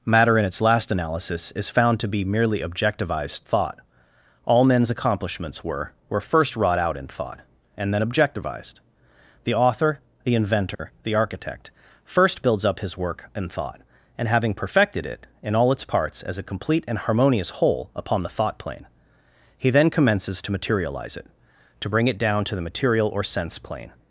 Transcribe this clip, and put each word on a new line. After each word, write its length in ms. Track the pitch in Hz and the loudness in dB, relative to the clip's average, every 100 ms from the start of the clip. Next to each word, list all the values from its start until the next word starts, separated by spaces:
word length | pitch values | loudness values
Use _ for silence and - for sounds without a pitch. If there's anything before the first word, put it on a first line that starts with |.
Matter 340 | - 113 117 113 | 4 4 6 4
in 60 | |
its 160 | 98 - | 2 2
last 300 | 110 117 - | 4 4 2
analysis 600 | 95 82 82 - 87 - | -2 -2 -4 -2 -2 -2
is 180 | - - | -2 0
found 300 | - 120 113 | 2 2 2
to 80 | 107 | -2
be 180 | 101 | -2
merely 360 | 95 107 113 101 | -2 0 0 0
objectivized 800 | 85 87 107 - 90 80 73 - | -4 -2 -2 -2 -4 -4 -4 -10
thought. 360 | _ 107 82 - _ _ _ _ _ _ | _ 0 0 -6 _ _ _ _ _ _
All 200 | - 120 | 2 4
men's 240 | 131 123 117 | 6 4 2
accomplishments 760 | 117 127 101 90 - 80 - | 0 0 -2 -4 -8 -8 -8
were 280 | 85 71 73 _ _ | -6 -6 -8 _ _
were 120 | 104 | -6
first 340 | - 160 143 | 0 2 2
wrought 240 | 117 95 87 | 0 2 2
out 180 | 85 69 | 0 -4
in 100 | 67 | -10
thought, 340 | - 62 - _ _ _ - | -10 -10 -10 _ _ _ -6
and 160 | 101 | -2
then 80 | 104 | 0
objectivized. 760 | 113 151 143 107 76 57 - - _ _ _ _ _ _ | 0 2 0 0 -8 -8 -12 -16 _ _ _ _ _ _
The 100 | - | -2
author, 460 | 113 123 117 156 143 _ _ | 4 2 4 0 -2 _ _
the 100 | 127 | 0
inventor, 580 | 117 104 107 92 - 82 _ | 2 2 0 0 -6 -12 _
the 100 | 113 | -2
architect, 560 | 107 110 92 - - - _ _ _ | 0 0 -4 -10 -12 -18 _ _ _
first 380 | _ - 185 - | _ 2 2 4
builds 240 | 127 107 | 0 2
up 140 | 101 92 | 0 0
his 180 | 95 - | -6 -4
work 320 | 90 82 - | -6 -6 -10
in 120 | - 90 | -8 -6
thought, 320 | - 69 - _ _ _ - | -6 -8 -10 _ _ _ -6
and 100 | 113 | 0
having 280 | 117 110 | 2 0
perfected 500 | 98 98 196 202 92 | -2 0 2 2 -2
it 220 | 69 57 - _ | -8 -12 -16 _
in 100 | 107 | -2
all 180 | 110 123 | 2 2
its 140 | 139 | 2
parts 380 | - 101 80 - | 0 -2 -2 -6
as 160 | - 92 | -8 -8
a 40 | |
complete 400 | - 95 - 160 - | -8 -8 -2 -2 -2
and 100 | 107 | -4
harmonious 540 | - 113 139 120 87 | 0 2 4 2 -2
whole 400 | - 156 69 - | 0 0 0 -6
upon 280 | - - 104 | -12 -4 -4
the 60 | 85 | -2
thought 280 | - 107 - | -2 -4 -4
plane. 300 | - 62 - _ _ _ _ _ _ | -12 -12 -16 _ _ _ _ _ _
he 140 | _ 127 | _ 2
then 220 | 135 160 | 4 4
commences 500 | 165 131 101 - 95 | 4 2 2 -2 -6
to 100 | - | -4
materialize 640 | 95 - 104 78 67 57 | -6 -2 -2 -2 -6 -8
it, 120 | - - _ _ _ _ _ | -10 -12 _ _ _ _ _
to 100 | 104 | -2
bring 180 | 110 120 | 0 0
it 100 | 101 | 0
down 260 | 113 104 | 0 0
to 120 | 101 | -2
the 60 | 98 | -4
material 460 | 85 - 131 113 107 | -6 -2 0 2 0
or 140 | 98 | 0
sense 360 | 101 101 85 - | -2 -2 -4 -8
plane. 320 | - 67 57 - _ | -10 -14 -14 -20 _